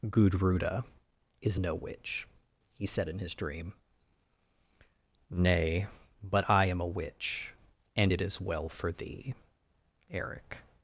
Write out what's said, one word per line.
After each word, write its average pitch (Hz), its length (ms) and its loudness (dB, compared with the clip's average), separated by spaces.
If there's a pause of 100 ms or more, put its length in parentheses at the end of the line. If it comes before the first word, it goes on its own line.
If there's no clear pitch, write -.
"Gudruda 92 800 4 (580)
is 98 180 -2
no 90 180 -2
witch," - 520 -10 (480)
he 101 120 -2
said - 220 2
in 87 100 -6
his 90 160 -6
dream. 85 380 -6 (1600)
"Nay, 87 580 2 (360)
but 101 260 0
I 98 180 6
am 90 140 -2
a 87 60 -2
witch, - 680 -6 (400)
and 98 180 6
it 90 100 2
is - 200 -2
well 80 280 -4
for - 220 -4
thee, - 440 -10 (760)
Eric. - 540 -10 (200)